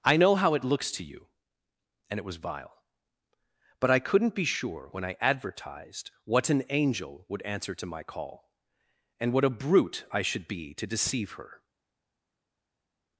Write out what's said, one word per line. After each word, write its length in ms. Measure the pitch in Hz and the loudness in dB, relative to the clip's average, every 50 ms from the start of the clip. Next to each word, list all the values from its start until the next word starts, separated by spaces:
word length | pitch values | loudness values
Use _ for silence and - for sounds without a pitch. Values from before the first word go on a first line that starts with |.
| - | 6
"I 140 | 131 147 | 6 6
know 180 | 160 180 196 202 | 8 8 8 6
how 180 | 190 196 170 151 | 6 4 2 2
it 100 | 143 120 | 2 2
looks 280 | 127 143 139 - - - | 0 0 0 0 -6 -8
to 100 | - 87 | -8 -10
you. 240 | 71 67 - - _ _ _ _ _ _ _ _ _ _ _ _ _ _ _ _ _ | -12 -14 -18 -20 _ _ _ _ _ _ _ _ _ _ _ _ _ _ _ _ _
And 80 | 104 | -6
it 80 | 107 92 | -6 -6
was 120 | 98 87 | -6 -10
vile. 360 | 82 82 87 76 71 65 - _ _ _ _ _ _ _ _ _ _ _ _ _ _ _ _ _ _ _ _ _ _ | -8 -8 -8 -8 -8 -10 -14 _ _ _ _ _ _ _ _ _ _ _ _ _ _ _ _ _ _ _ _ _ _
But 100 | - 127 | 2 4
I 100 | 131 131 | 4 2
couldn't 360 | 127 - - 196 226 233 - | 2 4 4 4 4 4 0
be 100 | 208 170 | 0 -2
sure 460 | - - - - 107 82 73 65 69 | -2 -2 -4 -4 -6 -6 -8 -12 -10
when 140 | - 95 92 | -8 -6 -6
I 100 | 92 92 _ | -6 -4 _
advertised 920 | 117 127 139 131 - 98 - - - - 71 73 85 - - - - - _ _ _ | 0 0 0 0 -4 -10 -10 -10 -14 -12 -12 -14 -16 -16 -16 -16 -16 -16 _ _ _
what 240 | 110 110 127 127 - | 2 2 2 4 4
an 140 | 151 135 131 - | 2 2 2 0
angel 560 | 139 147 151 139 117 98 87 69 71 69 - - | 0 0 2 2 0 -2 -6 -10 -12 -16 -10 -8
would 120 | 101 95 - | -8 -6 -6
answer 320 | 101 104 98 - - 90 | -6 -6 -6 -6 -8 -8
to 100 | - - | -8 -8
my 180 | 90 82 80 73 | -8 -8 -10 -12
call, 480 | - - 87 76 69 62 62 _ _ _ _ _ _ _ _ _ _ _ _ _ _ _ _ | -10 -8 -8 -8 -8 -12 -18 _ _ _ _ _ _ _ _ _ _ _ _ _ _ _ _
and 140 | 117 120 120 | -2 2 4
what 120 | 135 135 | 4 4
a 40 | 135 | 2
brute 560 | 123 104 123 143 185 185 117 85 - - - - | 0 -2 0 4 6 6 6 4 -4 -10 -10 -4
I 100 | - 104 | -2 -2
should 260 | 95 - - 110 85 | -2 -2 -4 -6 -6
be 260 | - 104 87 80 71 - | -6 -8 -8 -8 -10 -8
to 120 | - 110 | -8 -6
deceive 460 | 95 113 107 - - - 123 104 - - | -4 -2 -2 -2 -2 -2 -4 -4 -6 -10
her. 300 | - 65 - - - _ _ _ _ _ _ _ _ _ _ _ _ _ _ _ _ _ _ _ _ _ _ _ _ _ _ _ _ _ _ _ | -16 -16 -18 -20 -20 _ _ _ _ _ _ _ _ _ _ _ _ _ _ _ _ _ _ _ _ _ _ _ _ _ _ _ _ _ _ _